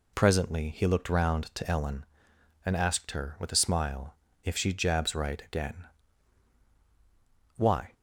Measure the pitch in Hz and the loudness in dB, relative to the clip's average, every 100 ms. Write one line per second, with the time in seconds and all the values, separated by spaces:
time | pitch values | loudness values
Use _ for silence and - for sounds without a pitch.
0 | _ - 104 92 87 82 78 - 92 90 | _ 4 6 6 2 -2 -4 0 2 2
1 | - 87 82 80 76 - - 82 73 67 | 2 2 2 0 -4 -6 -2 -2 -2 -6
2 | - _ _ _ _ _ 92 90 87 - | -10 _ _ _ _ _ -2 0 0 -2
3 | - 78 69 80 90 - - 85 76 67 | -6 -8 -8 -8 -2 0 2 0 0 -6
4 | 67 _ _ _ - - 98 92 90 80 | -12 _ _ _ -6 -2 -2 0 0 0
5 | 78 78 73 73 - 80 76 - - _ | 0 -4 -4 -6 -6 -6 -6 -8 -18 _
6 | _ _ _ _ _ _ _ _ _ _ | _ _ _ _ _ _ _ _ _ _
7 | _ _ _ _ _ - 110 78 - _ | _ _ _ _ _ 0 2 2 -4 _